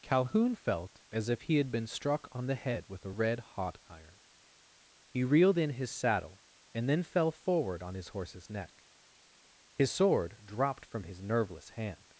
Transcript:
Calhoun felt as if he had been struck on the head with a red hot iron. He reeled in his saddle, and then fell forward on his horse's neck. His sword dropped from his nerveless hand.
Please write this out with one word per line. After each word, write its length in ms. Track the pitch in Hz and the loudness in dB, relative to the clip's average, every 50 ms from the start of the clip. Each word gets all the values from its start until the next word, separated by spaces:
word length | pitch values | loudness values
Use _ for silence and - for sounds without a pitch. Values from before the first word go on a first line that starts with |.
Calhoun 540 | - - 135 131 127 127 - 214 233 247 240 | -2 2 2 2 2 4 2 2 2 2 0
felt 480 | - - 123 98 82 87 - _ - _ _ | -2 -2 -2 -2 -2 -4 -10 _ -20 _ _
as 180 | - 113 107 110 | -4 -2 0 0
if 140 | 120 - - | -2 -2 0
he 140 | - 160 | 2 2
had 140 | 147 139 131 | 2 2 2
been 160 | 120 117 113 | -2 -4 -4
struck 400 | 110 - - - 143 147 151 - - | -4 -8 -4 -2 -2 -2 -2 -4 -10
on 160 | - 123 127 | -8 -6 -4
the 80 | 127 135 | -2 -4
head 300 | 135 - 135 120 87 87 | -2 -2 -4 -4 -4 -6
with 180 | - 95 92 - | -10 -12 -10 -8
a 60 | 98 | -8
red 320 | 95 104 113 113 117 120 | -2 0 2 2 2 -2
hot 380 | 117 - - - 95 90 - - _ - | -6 -10 -6 -4 -4 -4 -6 -10 _ -20
iron. 320 | 87 80 80 82 87 - _ _ _ _ - _ _ _ _ _ _ _ _ _ _ _ _ _ | -20 -20 -20 -20 -20 -20 _ _ _ _ -20 _ _ _ _ _ _ _ _ _ _ _ _ _
He 140 | - 127 127 | -2 -2 2
reeled 340 | 127 143 156 180 196 190 170 | 4 6 6 6 6 6 4
in 120 | 160 147 | 0 0
his 200 | 135 120 135 117 | -2 -4 -6 -6
saddle, 520 | - - - 120 107 95 82 82 92 - _ _ _ _ _ _ - | -4 -2 2 2 2 2 -2 -6 -18 -20 _ _ _ _ _ _ -4
and 140 | 117 117 131 | -2 2 2
then 140 | 143 175 | 2 2
fell 300 | 175 - - 180 160 160 | 0 0 0 2 2 2
forward 500 | - - - - 180 170 131 98 90 85 | -2 -2 -2 0 2 2 2 0 -4 -6
on 120 | 90 90 95 | -6 -8 -8
his 160 | 92 87 - | -8 -10 -8
horse's 380 | - 101 92 - - 95 - - | -8 -8 -8 -8 -10 -18 -14 -8
neck. 360 | 104 104 90 - - - - _ _ _ _ _ _ _ _ _ _ _ _ _ _ _ _ _ _ | -8 -8 -8 -8 -14 -20 -20 _ _ _ _ _ _ _ _ _ _ _ _ _ _ _ _ _ _
His 160 | - 139 131 | 0 0 0
sword 580 | - - 190 196 160 107 85 87 - - - | 4 4 4 4 4 4 2 -2 -8 -14 -16
dropped 380 | 101 104 110 135 139 135 - - | -10 -2 0 0 0 0 -6 -12
from 180 | - - 110 90 | -8 -8 -8 -6
his 180 | 85 92 90 | -8 -10 -8
nerveless 480 | 98 98 113 117 110 87 87 76 - - | -2 0 2 2 2 0 -4 -14 -14 -12
hand. 440 | - - 110 104 85 - - - - | -8 -6 -6 -6 -6 -10 -16 -20 -20